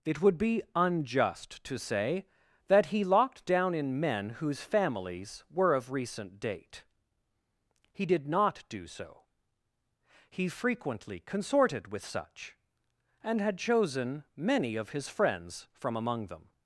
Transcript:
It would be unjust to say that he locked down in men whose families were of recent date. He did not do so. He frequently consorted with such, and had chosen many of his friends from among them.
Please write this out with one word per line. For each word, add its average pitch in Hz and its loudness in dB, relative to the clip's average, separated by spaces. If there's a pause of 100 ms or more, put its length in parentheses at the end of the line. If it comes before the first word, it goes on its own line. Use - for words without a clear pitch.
It 151 -2
would 190 6
be 226 0 (120)
unjust 139 2
to 135 -6
say 120 -2 (420)
that 202 6
he 208 0
locked 202 2
down 180 2
in 139 -2
men 110 0
whose 143 -4
families 101 -2
were 170 2
of 127 0
recent 110 -6
date. - -8 (1040)
He 196 -6
did 160 0
not 175 0
do 92 -10
so. - -14 (1040)
He 185 -4
frequently 135 -4
consorted 196 0
with 104 -6
such, - -8 (640)
and 226 -2
had 202 -2
chosen 147 0 (120)
many 151 0
of 110 -6
his 143 -6
friends 90 -2
from 117 -4
among 117 -2
them. 85 -14 (140)